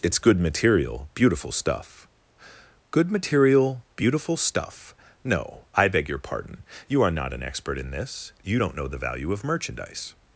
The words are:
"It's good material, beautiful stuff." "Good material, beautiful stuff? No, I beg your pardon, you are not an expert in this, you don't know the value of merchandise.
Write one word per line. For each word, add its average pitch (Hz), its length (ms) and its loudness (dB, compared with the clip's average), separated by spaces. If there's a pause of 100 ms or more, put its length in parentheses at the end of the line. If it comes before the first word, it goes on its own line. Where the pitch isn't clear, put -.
"It's 87 140 0
good 101 220 6
material, 73 720 0
beautiful 113 380 0
stuff." - 560 -6 (840)
"Good 170 180 2
material, 135 720 4 (140)
beautiful 151 400 0
stuff? - 580 -6 (300)
No, - 400 -2 (100)
I 101 140 6
beg 80 200 0
your 69 100 -4
pardon, - 440 -10 (240)
you 135 160 2
are 92 80 4
not 67 220 -4
an 64 100 -8
expert 67 340 -8
in 65 140 -8
this, - 400 -10 (100)
you 110 200 -2
don't 90 180 -2
know 69 120 -4
the 67 100 -8
value 64 340 -4
of 101 100 -4
merchandise. - 760 -8 (180)